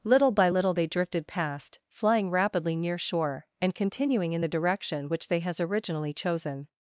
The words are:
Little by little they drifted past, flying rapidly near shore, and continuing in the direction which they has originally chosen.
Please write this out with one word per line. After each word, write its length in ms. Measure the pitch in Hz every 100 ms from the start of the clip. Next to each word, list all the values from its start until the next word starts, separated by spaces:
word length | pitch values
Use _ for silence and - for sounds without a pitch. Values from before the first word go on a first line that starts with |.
Little 280 | 214 269 269
by 180 | 208 185
little 260 | 185 185
they 140 | 175 165
drifted 400 | 180 180 175 156
past, 520 | 185 156 143 - - _
flying 400 | - 214 226 190
rapidly 440 | 180 202 185 165
near 240 | 165 170 175
shore, 500 | - 175 151 135 _ _
and 160 | 185 -
continuing 560 | 196 - 285 240 170
in 120 | 165
the 60 | 165
direction 640 | 160 175 196 - 151 143
which 220 | 165 -
they 100 | 170
has 220 | 175 170
originally 520 | 170 208 - 156 151
chosen. 540 | 147 185 170 151 139 147 _